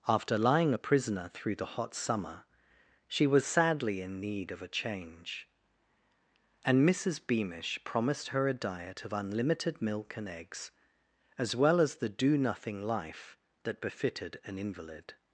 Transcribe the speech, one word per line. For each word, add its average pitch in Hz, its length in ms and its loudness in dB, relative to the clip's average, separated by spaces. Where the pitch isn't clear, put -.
After 113 280 2
lying 135 380 6
a 110 60 2
prisoner 113 560 2
through 104 220 -4
the - 200 -6
hot 113 180 -4
summer, 92 520 -4
she - 200 2
was 139 200 6
sadly 143 540 2
in 95 180 -6
need 101 320 -4
of 92 120 -8
a 90 60 -10
change. 85 800 -8
And 135 220 6
Missus 180 340 0
Beamish 95 640 -2
promised 120 440 -2
her 135 200 0
a 135 60 0
diet 92 500 -8
of 101 80 -8
unlimited 117 680 -2
milk 107 340 -4
and 107 120 -8
eggs, - 440 -12
as 117 160 -2
well 147 260 4
as 143 160 2
the 117 120 -2
do 135 300 2
nothing 110 440 -2
life 101 560 -6
that 110 180 -6
befitted - 640 -6
an 98 120 -6
invalid. 87 560 -8